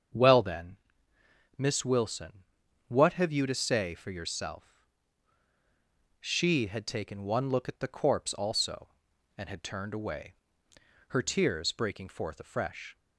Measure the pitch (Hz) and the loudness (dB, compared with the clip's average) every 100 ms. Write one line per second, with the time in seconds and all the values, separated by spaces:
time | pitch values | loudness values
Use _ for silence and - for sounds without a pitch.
0 | _ 113 127 127 95 82 87 98 _ _ | _ 6 8 8 6 -6 -10 -18 _ _
1 | _ _ _ _ _ - 139 - 123 127 | _ _ _ _ _ -4 -2 -2 0 2
2 | 107 - 80 95 _ _ _ _ _ 123 | 0 -6 -12 -16 _ _ _ _ _ 6
3 | 165 180 175 147 131 127 - 120 87 82 | 6 6 0 2 0 -2 0 0 0 -6
4 | - 90 85 - 80 80 _ _ _ _ | -10 -8 -8 -6 -6 -10 _ _ _ _
5 | _ _ _ _ _ _ _ _ _ _ | _ _ _ _ _ _ _ _ _ _
6 | _ _ - - 175 160 104 113 104 110 | _ _ -6 0 2 2 0 -4 -6 -8
7 | 101 101 101 113 135 127 - - 131 - | -8 -8 -2 0 2 0 -2 -8 -8 0
8 | 147 101 - - 101 - - - - _ | 2 2 -2 -4 -2 -2 -4 -6 -14 _
9 | _ _ _ - 98 98 - 101 104 107 | _ _ _ -14 -10 -10 -8 -8 -6 -6
10 | 104 73 87 _ _ _ _ - _ _ | -6 -8 -10 _ _ _ _ -20 _ _
11 | _ 131 - - 160 82 85 - 110 - | _ -2 0 2 2 0 -6 -2 -4 -4
12 | 95 - 87 - - 123 85 - - - | -14 -6 -8 -8 -8 -4 -4 -8 -16 -18
13 | _ | _